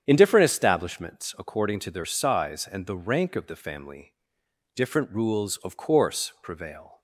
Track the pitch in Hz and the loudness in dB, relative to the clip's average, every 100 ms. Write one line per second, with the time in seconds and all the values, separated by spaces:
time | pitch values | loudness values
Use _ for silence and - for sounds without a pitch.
0 | - 147 202 220 165 - 110 87 87 - | 4 8 8 8 6 4 2 2 -2 -8
1 | 87 - - - - 110 104 101 - 87 | -12 -12 -14 -12 -8 -4 -2 -4 -6 -8
2 | 82 - 143 104 76 76 - 98 92 92 | -6 -2 0 0 -2 -8 -10 -8 -8 -8
3 | 90 139 180 - - 80 - 73 69 71 | -2 -2 -2 -6 -10 -12 -12 -12 -14 -18
4 | 71 _ _ _ _ _ _ - 127 156 | -20 _ _ _ _ _ _ -4 -2 -2
5 | 135 101 113 107 101 - 92 - - 156 | -2 -2 -2 -2 -4 -8 -10 -12 2 4
6 | 92 - - _ - 80 82 76 80 - | 4 -2 -8 _ -16 -12 -12 -14 -20 -20